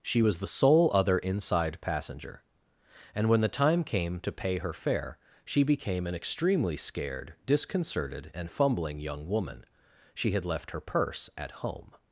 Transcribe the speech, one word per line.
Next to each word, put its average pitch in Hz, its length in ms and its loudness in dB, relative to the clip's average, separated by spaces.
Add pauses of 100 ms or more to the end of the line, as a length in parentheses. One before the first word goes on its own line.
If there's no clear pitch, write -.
She - 200 2
was 107 180 4
the 95 100 -4
sole 156 460 6
other 95 240 4
inside 90 640 0
passenger. 71 640 -6 (680)
And 110 140 2
when 113 140 6
the 110 60 4
time 160 360 2
came 87 360 -2
to - 120 -4
pay 92 280 -2
her 85 140 -4
fare, 73 440 -4 (260)
she 143 200 2
became 98 420 0
an 87 100 -2
extremely 127 640 0
scared, 67 560 -6 (120)
disconcerted 82 880 -2
and 85 180 -6
fumbling 85 500 0
young 73 260 -6
woman; 85 380 -4 (500)
she 107 180 -2
had 92 140 -2
left 82 240 -4
her - 120 -8
purse - 540 -4
at - 300 -10
home. - 300 -10 (160)